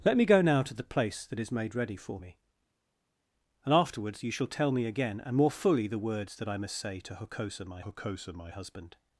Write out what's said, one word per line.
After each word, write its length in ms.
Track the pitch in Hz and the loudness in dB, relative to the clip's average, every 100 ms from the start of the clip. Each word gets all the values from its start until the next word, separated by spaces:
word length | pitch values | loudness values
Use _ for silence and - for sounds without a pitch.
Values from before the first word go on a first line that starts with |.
Let 140 | 208 247 | 4 4
me 80 | |
go 160 | 220 196 | 8 8
now 220 | 170 139 | 8 6
to 100 | 131 | 2
the 100 | 113 | -6
place 440 | - - 110 - - | -2 0 0 -2 -8
that 120 | 107 | -6
is 120 | 110 | -4
made 240 | 117 110 | -4 -2
ready 200 | 120 113 | -2 -4
for 240 | 95 - 95 | -6 -8 -10
me, 200 | 90 - _ _ _ _ _ _ _ _ _ _ _ _ | -12 -20 _ _ _ _ _ _ _ _ _ _ _ _
and 100 | 135 | 4
afterwards 480 | 156 165 - 104 104 | 4 4 -2 -8 -6
you 60 | 120 | -6
shall 200 | - 123 | -4 -4
tell 220 | - 147 | 0 0
me 120 | 127 | 2
again 360 | 113 107 123 101 | -2 -2 -4 -4
and 160 | 131 127 | 0 4
more 140 | 147 | 4
fully 360 | - 196 139 107 | 4 2 2 0
the 120 | 110 | -2
words 360 | 110 107 101 | -2 -4 -6
that 140 | - 107 | -8 -6
I 80 | 101 | -4
must 200 | 101 - | -6 -6
say 220 | 107 95 | -8 -8
to 140 | - | -12
Hokosa 480 | 90 110 - 107 - | -14 -10 -6 -8 -8
my 180 | 92 90 | -12 -10
Hokosa 520 | 104 - 107 95 - | -12 -8 -8 -8 -10
my 200 | 87 85 | -12 -12
husband." 460 | 95 90 95 85 - _ | -12 -12 -14 -16 -20 _